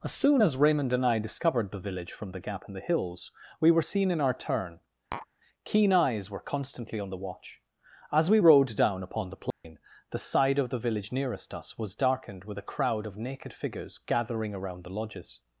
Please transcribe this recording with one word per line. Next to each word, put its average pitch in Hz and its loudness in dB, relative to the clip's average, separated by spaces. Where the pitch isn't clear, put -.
As - -2
soon 277 4
as 160 4
Raymond 143 4
and 127 0
I 117 2
discovered 107 0
the 98 -6
village 92 -6
from 98 -8
the 92 -8
gap 101 -6
in 101 -8
the 95 -6
hills, 95 -2
we 160 6
were 165 6
seen 190 0
in 165 0
our 131 2
turn; 95 -4
keen 208 4
eyes 123 2
were 98 -6
constantly 127 -4
on 98 -4
the 92 -6
watch. - -10
As 160 2
we 220 6
rode 143 8
down 98 2
upon 95 -4
the 90 -10
plain - -10
the 123 -4
side 139 2
of 131 0
the 123 -2
village 110 -2
nearest 127 -4
us - -8
was 107 -4
darkened 127 -2
with 104 -6
a - -10
crowd 117 -2
of 95 -8
naked 123 -6
figures - -8
gathering 113 -2
around 92 -6
the 90 -10
lodges. 101 -8